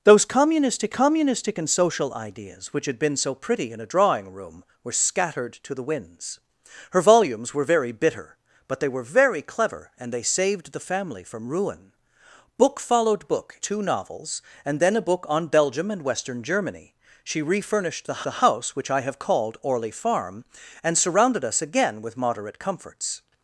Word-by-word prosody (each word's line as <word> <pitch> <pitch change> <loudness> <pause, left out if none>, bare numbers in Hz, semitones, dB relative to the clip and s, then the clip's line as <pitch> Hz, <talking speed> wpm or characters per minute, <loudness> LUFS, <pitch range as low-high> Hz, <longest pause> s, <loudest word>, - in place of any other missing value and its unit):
Those 210 0 +10
communistic 270 -6 +2
communistic 265 - +2
and 155 -3 -4
social 170 -7 +2
ideas, 95 -3 -12
which 145 0 -3
had 135 -5 -4
been 150 -2 0
so 135 0 0
pretty 235 - -3
in 115 0 -12
a 110 - -11
drawing 160 - +2
room, 90 -3 -16 0.2
were - - -10
scattered 120 - +1
to 140 - -8
the 130 - -8
winds. 120 - -7 0.5
Her 185 0 +3
volumes 190 - +6
were 145 0 -1
very 130 -7 +2
bitter; 160 +8 -2 0.3
but 135 - -6
they 145 - +1
were 130 -1 -6
very 260 - +4
clever, 225 -2 -3
and 125 -1 -10
they 120 -1 -5
saved 190 - 0
the - - -7
family 180 - -5
from 115 +5 -12
ruin. 140 - -5 0.6
Book 265 +3 +4
followed 225 -3 +2
book - - -5
two 205 +1 -3
novels, 165 -3 -4 0.2
and 145 +2 -3
then 185 +6 +5
a 220 - -2
book 180 0 0
on 155 +2 0
Belgium 155 +3 +2
and 205 -7 -6
Western 130 -2 -4
Germany. 195 - -4 0.3
She 160 - -3
refurnished 190 +1 -2
the - - -6
the - - -3
house - - +3
which - - -6
I - - +2
have - - -7
called 110 +1 -1
Orley 120 -5 -2
Farm, 115 - -3 0.4
and 165 +1 +1
surrounded 205 +9 +4
us - - +1
again 155 - 0
with 115 +2 -10
moderate 120 -4 -4
comforts. 195 -3 -6
155 Hz, 175 wpm, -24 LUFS, -, 0.6 s, Those